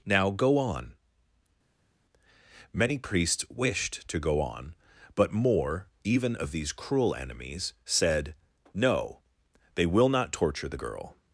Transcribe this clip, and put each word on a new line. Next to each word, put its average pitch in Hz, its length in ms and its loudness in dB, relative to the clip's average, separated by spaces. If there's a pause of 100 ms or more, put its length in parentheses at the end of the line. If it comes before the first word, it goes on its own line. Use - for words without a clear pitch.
Now, 98 260 4
go 127 260 4
on!" 80 380 -4 (1800)
Many 131 260 2
priests 87 500 0
wished - 600 -4
to 85 100 -4
go 76 220 2
on, 62 340 -8 (400)
but - 180 4
more, 95 560 0 (140)
even 120 320 2
of 76 160 -6
these 78 220 -6
cruel 120 420 0
enemies, 64 580 -10 (120)
said, 76 500 0 (380)
"No!" 90 480 0 (540)
they 87 100 2
will 107 240 6
not 131 240 0
torture 76 360 -2
the 73 80 -8
girl. 52 420 -10 (160)